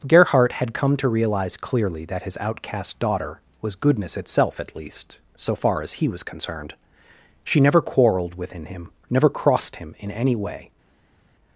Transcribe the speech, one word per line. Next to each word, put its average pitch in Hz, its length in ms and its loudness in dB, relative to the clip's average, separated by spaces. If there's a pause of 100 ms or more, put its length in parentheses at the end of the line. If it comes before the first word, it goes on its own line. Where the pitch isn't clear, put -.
Gerhardt 143 460 6
had 113 200 -2
come 139 240 2
to 135 100 0
realize 107 500 0
clearly 92 480 -2
that 92 180 -6
his 92 140 -8
outcast - 600 -6
daughter 90 420 -2 (220)
was 101 140 -4
goodness 113 420 0
itself, 101 420 0
at - 180 -10
least, - 440 -10 (160)
so - 180 -2
far 95 280 0
as 76 120 -6
he 156 140 -2
was 90 160 -4
concerned. 78 520 -8 (680)
She - 160 2
never 143 220 6
quarreled 92 540 2
within 87 300 -10
him, 90 260 -12 (180)
never 131 180 4
crossed - 480 0
him 80 240 -14
in 101 100 -8
any 117 260 0
way. 85 360 -8 (840)